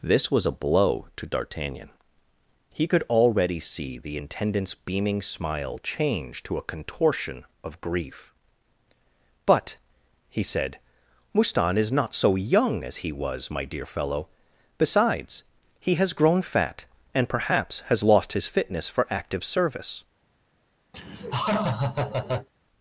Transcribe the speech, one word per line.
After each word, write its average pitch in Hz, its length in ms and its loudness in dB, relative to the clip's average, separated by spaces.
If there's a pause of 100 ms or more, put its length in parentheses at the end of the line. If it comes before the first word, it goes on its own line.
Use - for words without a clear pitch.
This 87 280 2
was 110 160 2
a 76 40 2
blow 73 540 2 (100)
to - 120 -10
D'Artagnan. 67 600 -6 (800)
He 156 160 -2
could - 160 2
already 104 560 4
see 67 400 -6
the 73 180 -8
intendant's 98 580 -2
beaming 101 480 -2
smile 73 580 -4
change 90 640 -4
to 82 140 -4
a - 40 -4
contortion 80 840 -2 (200)
of - 180 -10
grief. 85 520 -6 (1120)
"But," - 320 4 (520)
he 110 140 -2
said, 69 340 -2 (560)
"Mouston 101 440 4
is 110 140 2
not 131 220 0
so 98 220 4
young 135 480 2
as 64 140 -6
he 80 140 -4
was, 69 400 -6
my 71 140 -4
dear 69 200 -8
fellow; 73 440 -4 (480)
besides, 165 640 0 (360)
he 180 160 2
has 175 180 2
grown 170 280 4
fat - 440 -2 (280)
and 123 140 2
perhaps - 600 -2
has 110 160 2
lost 104 300 6
his 98 140 0
fitness - 400 -2
for - 220 0
active 92 340 -4
service." - 600 -4 (2750)